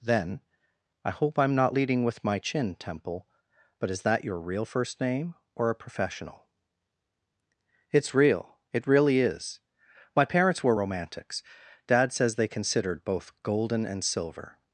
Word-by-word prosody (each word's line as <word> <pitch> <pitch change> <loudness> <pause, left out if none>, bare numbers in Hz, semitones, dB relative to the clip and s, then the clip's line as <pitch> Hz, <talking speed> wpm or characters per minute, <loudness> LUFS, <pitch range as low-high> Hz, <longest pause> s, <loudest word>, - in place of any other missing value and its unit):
Then, 110 -6 0 0.6
"I - - 0
hope 150 0 -1
I'm 135 -1 +4
not 130 -1 +3
leading 130 -2 +2
with 120 -1 -3
my 100 -1 +1
chin, 110 - -2
Temple, 85 +2 -9 0.5
but - - -2
is 95 0 -5
that 110 +1 +2
your 95 -5 -4
real 90 +6 -4
first 125 +2 -4
name 135 +7 -2 0.2
or 115 -1 0
a 115 - 0
professional?" - - -7 1.4
"It's 145 -2 +3
real; 140 +2 +4
it 120 0 -2
really 140 -1 +6
is. 120 - -2 0.6
My 145 - +7
parents 180 +1 +3
were 120 -4 +5
romantics: 95 -5 -4 0.4
dad 125 +1 +5
says 120 -3 +2
they 110 -2 +1
considered 95 -6 -2
both - - -4
'Golden' 110 +2 -1
and 95 -2 -6
'Silver'!" 80 -2 -3
115 Hz, 150 wpm, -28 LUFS, 100-135 Hz, 1.4 s, My